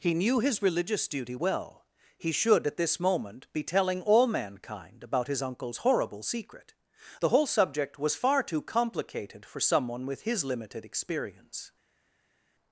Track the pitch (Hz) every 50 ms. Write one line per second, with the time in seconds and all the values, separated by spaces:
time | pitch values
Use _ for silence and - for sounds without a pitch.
0 | - 175 165 165 190 226 262 247 214 285 226 - - 190 165 175 175 185 220 -
1 | - - 156 139 123 123 123 123 160 185 165 113 87 - - - _ _ _ _
2 | _ _ _ _ - 165 151 - - 226 214 170 120 147 - - 170 160 - -
3 | 175 185 190 151 113 101 104 127 - _ _ 156 147 - 170 196 190 185 185 185
4 | - 208 208 233 254 240 202 143 110 98 101 95 - - 110 95 82 90 104 110
5 | 120 113 135 131 120 - 143 117 135 131 127 - 139 120 120 - - 247 262 180
6 | 120 101 104 101 110 - - 233 - - - - - - _ _ _ _ _ _
7 | - - - - 175 151 190 294 311 - - - 185 156 135 147 143 135 - -
8 | 143 151 - - - 262 285 285 - - 165 151 - - - 233 240 233 220 170
9 | 135 - - 120 104 - - 107 - - - 139 - - 170 151 131 120 120 123
10 | 127 135 139 - - 220 240 190 143 135 127 117 113 104 - 113 107 101 - -
11 | - - 170 151 123 104 92 101 104 _ - - - - _ _ _ _ _ _
12 | _ _ _ _ _ _ _ _ _ _ _ _ _ _